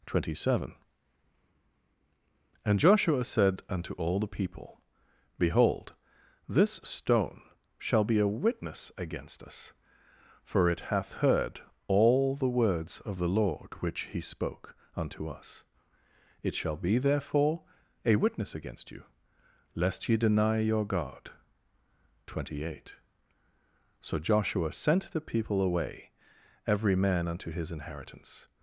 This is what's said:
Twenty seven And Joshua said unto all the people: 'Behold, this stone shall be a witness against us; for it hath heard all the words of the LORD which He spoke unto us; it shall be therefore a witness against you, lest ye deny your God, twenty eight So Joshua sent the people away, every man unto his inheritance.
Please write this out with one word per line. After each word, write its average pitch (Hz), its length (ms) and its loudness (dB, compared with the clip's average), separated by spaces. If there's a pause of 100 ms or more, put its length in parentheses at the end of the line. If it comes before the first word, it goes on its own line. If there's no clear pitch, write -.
Twenty 80 380 -2
seven 110 320 0 (1900)
And 101 140 4
Joshua 156 440 6
said 95 460 4
unto 87 240 -2
all 87 260 2
the 104 80 0
people: - 540 -6 (560)
'Behold, 85 560 2 (540)
this 165 360 2
stone - 600 0 (340)
shall - 260 2
be 110 160 2
a 104 80 4
witness 107 720 -4
against 78 460 -8
us; - 300 -14 (680)
for 90 260 4
it - 220 -2
hath 98 220 -2
heard 87 480 0 (260)
all 127 480 4
the 135 140 -2
words 101 520 0
of 95 180 -6
the 87 120 0
LORD 95 520 -2
which - 320 -6
He 90 80 -2
spoke - 540 -8 (200)
unto 80 320 -6
us; - 380 -12 (760)
it 92 140 -2
shall 78 220 -2
be 92 200 2
therefore 143 680 0 (380)
a 113 120 4
witness 113 400 -2
against 71 360 -10
you, 50 120 -16 (720)
lest 90 340 0
ye 113 80 4
deny 110 420 4
your 110 260 2
God, 87 460 -4 (920)
twenty 73 380 -6
eight - 320 -10 (1040)
So - 160 -4
Joshua 98 560 0
sent - 380 0
the 156 100 -4
people 110 400 -2
away, 87 500 -2 (540)
every 104 300 2
man 92 320 2
unto 85 240 -6
his 82 200 -4
inheritance. - 800 -12 (140)